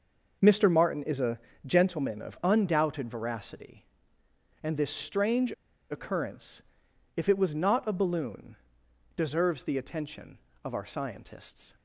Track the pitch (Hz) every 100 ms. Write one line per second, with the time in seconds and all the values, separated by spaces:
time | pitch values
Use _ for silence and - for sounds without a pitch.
0 | _ _ _ _ 196 202 196 160 170 143
1 | 147 135 120 117 - - 135 170 185 156
2 | 131 104 104 - 180 220 196 156 156 147
3 | 120 117 113 113 - - - - _ _
4 | _ _ _ _ _ _ 156 147 143 -
5 | - 202 208 240 247 - _ _ _ 147
6 | - 185 117 - - - _ _ _ _
7 | _ - 175 196 185 151 185 247 240 185
8 | 190 175 127 - - 107 _ _ _ _
9 | _ - 156 156 180 147 - 135 127 165
10 | 151 - 101 104 _ _ 131 113 - 151
11 | 139 - - - - - - _